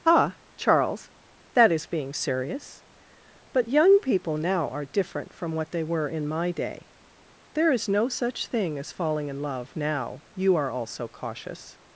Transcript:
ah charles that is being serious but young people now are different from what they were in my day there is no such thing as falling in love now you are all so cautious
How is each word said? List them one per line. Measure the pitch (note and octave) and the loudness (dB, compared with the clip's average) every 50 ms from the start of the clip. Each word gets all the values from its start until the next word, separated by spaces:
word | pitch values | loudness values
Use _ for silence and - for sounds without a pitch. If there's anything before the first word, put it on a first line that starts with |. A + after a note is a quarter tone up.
| _ | _
ah | E4 E4+ B3+ C#3+ F3 - - - _ _ | 4 4 4 4 2 -2 -12 -20 _ _
charles | - - A#3 F3 D3 C3 G2 D#3 A3+ - - _ - _ - _ _ - _ _ | -2 2 4 4 4 4 0 -2 -6 -10 -20 _ -20 _ -20 _ _ -20 _ _
that | B3 A#3 G3 | 6 6 6
is | E3+ D#3 - | 4 0 -2
being | - - D#3+ C3+ C3+ D3 | -4 -6 -6 -4 -6 -8
serious | - - C#3+ B2+ C3 B2+ C#3+ G3 C#4+ - - - - - _ - - - - - - - - - - - - - | -6 -4 -2 -2 -2 -2 -4 -6 -8 -10 -14 -20 -20 -20 _ -20 -20 -20 -20 -20 -20 -20 -20 -20 -20 -20 -2 -2
but | C4 A3+ | -2 0
young | A#3 B3+ D4 D#4+ F#4+ G4 G4+ | 2 4 4 8 8 6 6
people | - C4+ A3 F3+ - E3 D3+ | 6 2 0 0 0 -2 -2
now | D#3 D#3 F3+ F#3+ F3+ D3 - | 0 0 0 0 0 0 -2
are | - D3 D3 | -4 -6 -8
different | - - G3+ F#3 - - D3 - - - | -2 -2 -2 -2 -2 -6 -8 -8 -8 -10
from | - F3+ E3 D#3+ | -8 -6 -4 -2
what | D#3+ D#3 - | -4 -4 -4
they | - E3+ D#3+ | -4 -4 -2
were | D#3 E3+ D#3+ D3+ C#3 | -2 -2 -2 -2 -2
in | D#3 D#3+ D3 | -2 -4 -4
my | D3 D#3 D#3+ E3+ F3+ | -2 -2 -2 -2 -2
day | E3+ - B2+ G#2+ - - - - _ - - _ _ _ _ - - _ _ _ _ | -2 -4 -4 -6 -6 -10 -16 -20 _ -20 -20 _ _ _ _ -20 -20 _ _ _ _
there | D4+ E4 E4 | 0 2 2
is | C#4 G#3+ - - | 2 0 0 0
no | G3 G#3 A3+ | 0 0 0
such | C4 - - B3 A#3+ - - - | -2 -2 -4 -4 -4 -4 -6 -8
thing | - - A3+ G3+ E3 D3+ | -4 -2 -2 -2 -2 -4
as | C#3 C#3 - | -6 -8 -10
falling | - - F3 D#3 D#3 D3+ D3 | -6 -4 -2 -2 -2 -2 -4
in | C#3+ C#3 C#3 | -6 -6 -6
love | C#3+ D3 C3+ B2+ B2 - - | -6 -6 -6 -6 -8 -8 -6
now | D#3+ D3 D3+ D#3 C#3 A#2+ - - C#3+ - _ - | -4 -2 -2 -2 -2 -4 -6 -8 -12 -18 _ -8
you | F#3 F#3+ F#3+ F3+ | -2 2 2 2
are | D#3+ C#3+ C3 | 2 2 -2
all | A2+ B2+ A#2 | -2 -4 -6
so | - - - B2 | -6 -6 -8 -8
cautious | A2+ - - - A#2+ A2+ - - - - - - - - - - _ _ | -8 -8 -8 -8 -8 -8 -10 -12 -12 -14 -14 -16 -20 -20 -20 -20 _ _